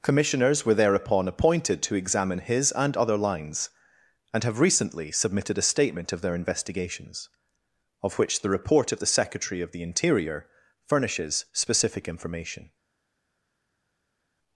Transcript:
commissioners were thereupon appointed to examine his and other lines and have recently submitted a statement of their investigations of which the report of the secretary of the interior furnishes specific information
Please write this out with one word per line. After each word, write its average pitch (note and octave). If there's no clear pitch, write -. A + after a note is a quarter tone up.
commissioners C#3+
were A2
thereupon G2
appointed D#3+
to -
examine F#2+
his B2+
and C#3
other A2
lines E2
and A2
have A2+
recently G2
submitted G2
a F#2+
statement F2
of F2
their F2+
investigations F2+
of -
which -
the G2+
report A#2
of A2+
the -
secretary -
of F2
the E2+
interior F2
furnishes G2
specific -
information E2